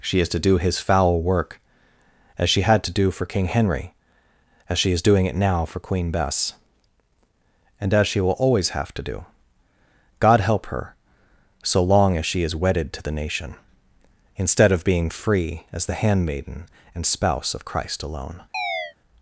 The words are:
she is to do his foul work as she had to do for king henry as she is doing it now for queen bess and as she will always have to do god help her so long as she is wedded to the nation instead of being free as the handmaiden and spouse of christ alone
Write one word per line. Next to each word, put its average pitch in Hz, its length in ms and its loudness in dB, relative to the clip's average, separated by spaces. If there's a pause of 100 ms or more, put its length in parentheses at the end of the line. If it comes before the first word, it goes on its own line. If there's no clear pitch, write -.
she - 180 0
is 85 100 2
to 87 100 -2
do 95 180 4
his 87 220 0
foul 90 440 2
work 87 400 -2 (760)
as 85 120 0
she 98 120 2
had 92 220 4
to 87 80 -6
do 95 200 2
for - 140 -6
king 95 220 -2
henry 92 460 -2 (720)
as 90 120 -2
she 95 120 0
is 85 100 0
doing 98 240 6
it 69 100 -4
now 90 300 0
for - 140 -10
queen 87 300 -2
bess 78 440 -4 (1300)
and 101 140 0
as 104 140 4
she 101 140 0
will 92 100 2
always 123 380 2
have - 260 -6
to - 60 -8
do 55 240 -10 (920)
god 113 200 6
help 101 280 0
her - 280 -8 (680)
so 92 220 0
long 95 340 4
as 78 80 -4
she 90 160 -2
is 80 140 -2
wedded 85 380 0
to - 80 -14
the 76 100 -6
nation 76 440 -6 (800)
instead 98 360 4
of 87 120 2
being 85 260 0
free 82 600 -2
as 87 140 -6
the - 80 -4
handmaiden 82 720 -2 (300)
and 87 100 -6
spouse - 480 -2
of - 120 -12
christ - 360 -8
alone 76 400 -10 (800)